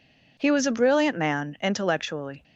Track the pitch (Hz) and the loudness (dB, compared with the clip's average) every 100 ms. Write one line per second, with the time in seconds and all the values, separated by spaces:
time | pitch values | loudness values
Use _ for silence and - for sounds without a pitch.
0 | _ _ _ _ 285 285 269 226 247 294 | _ _ _ _ 2 2 2 2 4 4
1 | 302 175 156 143 147 147 196 202 190 156 | 2 0 -2 -2 -6 -4 -4 -2 -2 -2
2 | - 156 139 139 _ | -4 -8 -10 -14 _